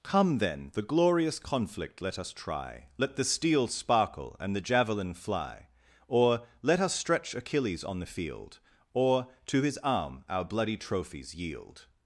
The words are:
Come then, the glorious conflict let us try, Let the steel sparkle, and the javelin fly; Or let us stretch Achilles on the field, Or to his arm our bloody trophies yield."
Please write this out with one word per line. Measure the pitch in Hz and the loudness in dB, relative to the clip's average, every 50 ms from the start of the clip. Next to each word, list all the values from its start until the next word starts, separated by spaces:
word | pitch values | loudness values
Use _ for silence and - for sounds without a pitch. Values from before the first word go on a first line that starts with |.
| - | -4
Come | - - 196 196 180 151 113 | 4 4 4 6 6 4 2
then, | 107 87 76 69 69 71 - | 2 0 0 -4 -10 -6 -6
the | 110 | -6
glorious | 104 - 143 165 170 175 175 170 165 156 143 | -4 2 2 4 6 6 6 4 2 0 -2
conflict | - - - 143 127 107 80 - 95 82 - _ - | -4 -4 -2 0 0 0 -2 -4 -6 -6 -8 _ -6
let | 87 92 - | -6 -4 -4
us | - 90 - | -4 -8 -10
try, | - - - - 80 71 67 64 57 60 62 - _ | -10 -10 -6 -6 -4 -4 -6 -8 -12 -14 -18 -18 _
Let | - 131 139 - | -2 -2 -2 0
the | - 131 | -2 0
steel | - - - 156 165 156 143 123 | 0 0 0 2 4 4 4 4
sparkle, | 110 - - - - 120 113 104 - - - 67 60 - - | 2 -2 -6 0 2 4 4 4 2 -2 -10 -12 -12 -10 -6
and | - 98 98 | -4 -2 -2
the | 101 | -2
javelin | 85 - 123 123 123 110 107 104 95 90 87 | 0 2 4 4 4 4 0 -2 -2 -4 -8
fly; | - - - 101 87 76 64 53 - - _ _ _ _ _ _ _ _ | -8 -4 -4 -2 -2 -2 -6 -10 -16 -20 _ _ _ _ _ _ _ _
Or | _ 131 120 123 120 120 117 - - _ _ - | _ 4 6 6 6 4 2 -2 -14 _ _ 0
let | 135 170 180 | 2 2 2
us | 196 180 - | 2 0 -2
stretch | - - - 170 - - - - | -4 0 0 0 0 0 -6 -10
Achilles | 123 - - - 147 131 104 87 80 - | -8 -6 -2 -2 0 0 0 -2 -4 -4
on | - 95 90 | -6 -4 -4
the | 87 | -6
field, | - - - 85 73 62 52 52 - - - _ _ _ _ _ _ _ | -6 -6 -6 -6 -6 -6 -10 -12 -16 -18 -20 _ _ _ _ _ _ _
Or | 123 131 131 127 127 127 - - _ _ | 2 4 4 4 2 0 -4 -16 _ _
to | - - 135 | 0 0 2
his | 135 147 135 - - | 2 2 -2 -2 0
arm | 139 127 98 80 69 65 67 - | 0 0 0 0 -4 -8 -14 -8
our | - 92 92 90 | -4 -4 -4 -2
bloody | 85 104 113 113 110 110 | -2 0 0 0 0 -2
trophies | 95 - - 107 95 85 - - 71 65 - 80 | -6 -4 -2 -2 -2 -2 -4 -10 -14 -14 -12 -10
yield." | 85 87 82 71 55 50 50 - - - _ _ _ _ | -8 -6 -6 -6 -8 -12 -16 -20 -20 -20 _ _ _ _